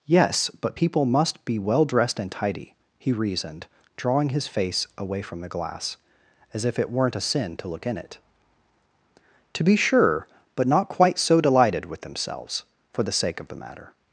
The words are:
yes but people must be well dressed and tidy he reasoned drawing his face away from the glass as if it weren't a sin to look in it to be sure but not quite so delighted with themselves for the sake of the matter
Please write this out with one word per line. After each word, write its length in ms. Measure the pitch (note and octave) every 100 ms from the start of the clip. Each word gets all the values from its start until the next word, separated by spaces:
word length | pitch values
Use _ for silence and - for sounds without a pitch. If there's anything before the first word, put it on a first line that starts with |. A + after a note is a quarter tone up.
yes 440 | - F3 - - - -
but 140 | A2+
people 320 | - E3+ E3
must 400 | C3 C3 E3 -
be 140 | - A2
well 260 | G2 B2+
dressed 340 | D#3 B2 A#2+ -
and 120 | F#2+
tidy 440 | - G#2 D#2+ - _ _ _
he 160 | -
reasoned 540 | A2 G#2+ F#2 E2 D#2 - _ _ -
drawing 320 | B2 C3+ D3
his 180 | C#3 -
face 400 | A2 F#2 - - -
away 240 | G2 G2
from 200 | G2+ F2
the 80 | F2
glass 480 | F2 E2+ E2+ - - _ _ _ _ _
as 120 | A2
if 140 | A#2+ A#2+
it 120 | A2
weren't 240 | A#2+ B2+
a 60 | G#2
sin 360 | - D3+ G2 E2
to 100 | F#2+
look 180 | E2
in 120 | B2 G2
it 220 | - - _ _ _ _ _ _ _ _ _ _ _ _ _
to 100 | -
be 120 | D#3+ G#3
sure 500 | - C4 G#2+ D2+ - _ _
but 120 | - B2+
not 220 | D#3+ -
quite 300 | - F#3 -
so 220 | - E3
delighted 440 | D#3 C3 A#2 E2
with 160 | E2+ D#2+
themselves 600 | D#2 D2 - C2+ A#1+ - - _ _
for 100 | -
the 80 | G#2
sake 280 | - F#2 D#2+
of 100 | D2+
the 60 |
matter 380 | B1+ A#1+ - - _ _